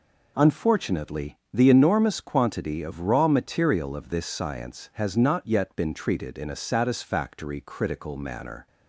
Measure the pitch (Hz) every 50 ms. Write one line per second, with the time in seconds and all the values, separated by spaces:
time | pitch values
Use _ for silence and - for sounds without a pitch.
0 | _ _ _ _ _ _ _ 131 147 151 147 - - 226 226 196 - - 95 78
1 | 73 - 73 78 71 73 - _ _ _ - 104 127 135 127 131 139 165 202 220
2 | 220 220 - - _ - - 143 123 110 - - - 78 76 82 76 80 - 80
3 | 87 95 117 139 160 156 147 127 - - - - 170 160 113 85 73 69 69 73
4 | - - 85 85 - - - - 92 78 67 60 60 60 - - - - _ -
5 | 107 101 90 117 120 139 165 180 _ 107 110 101 95 _ _ - 85 80 78 -
6 | - - 95 - 80 65 - - 73 76 69 - - - 127 117 120 123 120 -
7 | - _ - 82 71 - - - - 73 73 71 - - - - 110 85 76 -
8 | - 76 71 69 71 67 60 57 60 58 57 58 - _ _ _ _